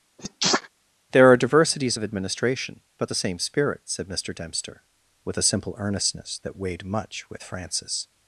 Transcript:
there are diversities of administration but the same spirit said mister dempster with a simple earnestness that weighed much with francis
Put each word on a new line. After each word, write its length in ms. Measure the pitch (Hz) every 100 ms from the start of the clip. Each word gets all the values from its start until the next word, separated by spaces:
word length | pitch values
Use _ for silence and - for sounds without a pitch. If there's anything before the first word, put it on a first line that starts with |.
| _ - - _ - - - _ _ _ _
there 160 | 135 131
are 60 |
diversities 640 | 123 123 147 160 151 127 113
of 60 |
administration 760 | 107 101 95 - 117 131 - - _ _
but 100 | 123
the 80 |
same 240 | - 107 87
spirit 440 | - - 143 -
said 240 | - - 87
mister 240 | 87 -
dempster 500 | 87 82 - - - _ _ _ _
with 140 | - 104
a 60 |
simple 300 | 92 101 98 85
earnestness 640 | 101 95 - 82 - -
that 140 | - 92
weighed 260 | 95 87
much 460 | 95 107 82 - -
with 140 | 98
francis 680 | - 92 85 - - - - _